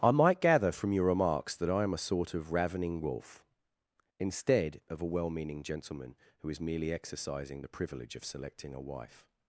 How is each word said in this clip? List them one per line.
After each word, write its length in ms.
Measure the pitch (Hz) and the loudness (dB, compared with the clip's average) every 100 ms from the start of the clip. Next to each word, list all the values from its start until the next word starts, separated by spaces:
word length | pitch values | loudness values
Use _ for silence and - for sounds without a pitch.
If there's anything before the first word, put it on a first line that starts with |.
I 60 | 117 | 6
might 320 | 147 165 180 | 8 6 6
gather 300 | 170 156 95 | 6 6 4
from 200 | - 101 | 0 0
your 120 | 98 | 4
remarks 500 | 90 92 92 73 - | 4 4 2 2 -4
that 140 | - 85 | -4 0
I 140 | 95 | 2
am 100 | 104 | 0
a 140 | 85 - | -2 -2
sort 260 | 90 85 | -2 0
of 180 | 85 78 | -4 -2
ravening 500 | 85 87 92 87 85 | 0 0 -2 -4 -2
wolf, 440 | 78 60 - - _ _ _ _ _ _ _ _ | -4 -6 -10 -20 _ _ _ _ _ _ _ _
instead 600 | 95 - - 127 78 78 _ | -4 -2 2 2 2 -6 _
of 100 | 78 | -6
a 120 | 85 | -2
well 180 | 87 85 | 0 -2
meaning 320 | 82 78 73 | -2 -6 -8
gentleman 540 | 73 78 - 73 64 - _ _ | -6 -6 -6 -10 -12 -16 _ _
who 100 | 78 | -8
is 100 | 73 | -4
merely 320 | 82 82 80 | -4 -2 -2
exercising 720 | 82 - - - 69 69 69 | -4 -6 -10 -6 -6 -6 -10
the 80 | 67 | -12
privilege 480 | - 87 65 58 62 | -6 -6 -6 -10 -12
of 80 | |
selecting 500 | - 69 69 - 73 | -12 -10 -12 -12 -12
a 60 | 65 | -10
wife. 500 | 67 67 57 - _ _ | -10 -10 -12 -18 _ _